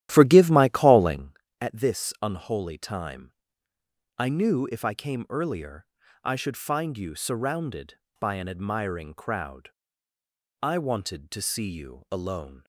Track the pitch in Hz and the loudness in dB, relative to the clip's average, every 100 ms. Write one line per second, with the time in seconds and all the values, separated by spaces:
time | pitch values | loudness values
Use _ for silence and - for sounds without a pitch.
0 | - 156 135 175 170 151 135 - 147 120 | 6 8 10 10 10 6 4 6 8 8
1 | 85 69 69 _ _ _ 120 110 127 104 | 8 -2 -10 _ _ _ -10 -2 -2 -2
2 | - - 107 90 - 107 90 78 - 98 | -8 -6 -6 -6 -6 -6 -6 -10 -10 -10
3 | 80 64 65 _ _ _ _ _ _ _ | -10 -14 -20 _ _ _ _ _ _ _
4 | _ - 127 156 220 143 135 117 120 - | _ -6 -4 0 0 0 -2 -4 -6 -6
5 | 147 127 - 143 170 95 73 76 _ _ | -8 -8 -6 -6 -6 -8 -10 -16 _ _
6 | _ _ - 131 143 120 - 147 160 117 | _ _ -8 -4 -6 -8 -6 -4 -4 -8
7 | 90 76 - 117 135 165 156 85 69 _ | -8 -8 -6 -4 -4 -4 -6 -10 -14 _
8 | _ _ 110 98 90 90 101 110 101 87 | _ _ -6 -4 -8 -8 -4 -4 -4 -6
9 | 76 78 - 104 73 67 - _ _ _ | -10 -12 -6 -6 -6 -14 -20 _ _ _
10 | _ _ _ _ _ _ 139 175 139 113 | _ _ _ _ _ _ -4 -2 -2 -4
11 | 92 82 73 104 - - 104 85 67 64 | -4 -12 -12 -8 -6 -4 -6 -8 -12 -16
12 | _ 95 90 92 69 67 | _ -6 -6 -6 -10 -18